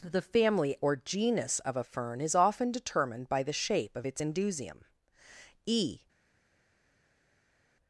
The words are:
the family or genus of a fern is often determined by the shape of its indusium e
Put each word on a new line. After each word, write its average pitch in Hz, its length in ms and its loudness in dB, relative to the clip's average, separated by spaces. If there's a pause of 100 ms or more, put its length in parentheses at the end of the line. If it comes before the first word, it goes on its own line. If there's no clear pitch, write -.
the 180 180 -2
family 202 600 2
or 143 140 2
genus 190 640 -2
of 135 180 -4
a 123 60 -2
fern 120 380 -6
is 156 140 -2
often 208 360 4
determined 127 580 -4
by 135 140 2
the 143 100 -4
shape - 420 -2
of 123 120 -6
its 135 160 -4
indusium 151 640 -4 (840)
e 208 360 0 (1900)